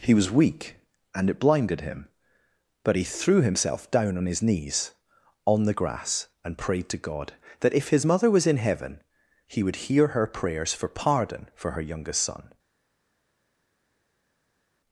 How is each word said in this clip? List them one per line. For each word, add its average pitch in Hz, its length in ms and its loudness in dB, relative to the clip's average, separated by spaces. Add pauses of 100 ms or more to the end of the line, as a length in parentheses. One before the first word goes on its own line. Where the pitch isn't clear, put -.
He 120 140 6
was 95 160 2
weak, 139 460 0 (360)
and 95 160 0
it - 100 -2
blinded 127 420 2
him, 71 280 -10 (760)
but 107 120 2
he 92 80 2
threw 180 380 2
himself 92 500 0
down 104 260 2
on 90 80 0
his 87 160 -2
knees, 85 520 0 (520)
on 107 200 4
the 104 100 2
grass, - 520 -4 (160)
and 85 140 -10
prayed 92 340 -4
to - 80 -6
God, 73 360 -8 (260)
that 123 140 2
if 147 160 0
his 147 180 2
mother 185 240 2
was 190 160 4
in 156 120 2
heaven, 76 440 -4 (460)
He - 160 -2
would 92 240 -4
hear 143 220 4
her 113 180 -2
prayers 80 440 -4
for - 160 -6
pardon - 680 -2
for 90 160 -6
her 80 100 -6
youngest 78 400 -6
son. - 320 -8 (2500)